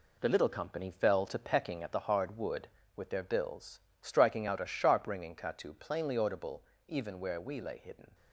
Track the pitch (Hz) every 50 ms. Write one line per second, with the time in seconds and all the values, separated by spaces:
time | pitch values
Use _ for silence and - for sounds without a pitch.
0 | _ - _ _ - 120 156 196 151 107 - 104 87 85 - 82 92 95 90 -
1 | - 107 98 95 98 - - 113 - - - 139 - - 87 85 85 82 - 98
2 | - - 104 101 95 87 104 113 110 90 78 76 - - _ - _ _ _ -
3 | 95 - 98 95 92 - 117 104 76 - - - - - - - _ _ _ _
4 | - - - 156 127 113 - 117 107 101 101 92 90 - - - - 160 131 107
5 | - 110 101 92 85 82 85 - - 87 80 - - 78 76 _ - - - 165
6 | 160 143 127 117 107 101 95 87 85 76 67 - - _ _ _ _ - 170 143
7 | 113 107 95 90 92 92 87 85 90 123 147 123 90 80 62 58 - 90 - -
8 | - - - _ - -